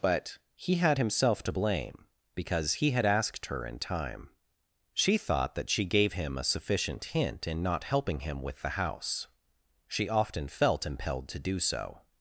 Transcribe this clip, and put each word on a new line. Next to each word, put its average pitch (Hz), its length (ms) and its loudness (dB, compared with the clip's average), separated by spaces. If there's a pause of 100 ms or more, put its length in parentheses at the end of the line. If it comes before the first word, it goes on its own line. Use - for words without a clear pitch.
But - 380 0 (160)
he - 200 0
had 165 240 4
himself 120 460 2
to 87 100 -2
blame, 92 540 0 (300)
because 82 400 0
he 147 180 2
had 120 120 2
asked 104 420 2
her 62 200 -4
in 58 120 -8
time. 69 520 -4 (640)
She 214 220 2
thought 69 380 0
that - 140 -4
she 104 160 0
gave 104 280 4
him 69 260 -2
a 64 60 -4
sufficient - 600 -2
hint 113 420 -2
in 82 160 -2
not 87 220 0
helping 90 360 0
him 69 220 -4
with 65 200 -6
the 73 80 -4
house. - 560 -4 (640)
She 101 200 -2
often 107 400 2
felt 101 380 2
impelled 67 420 -4
to 73 100 -8
do 92 200 -2
so. 52 420 -4 (200)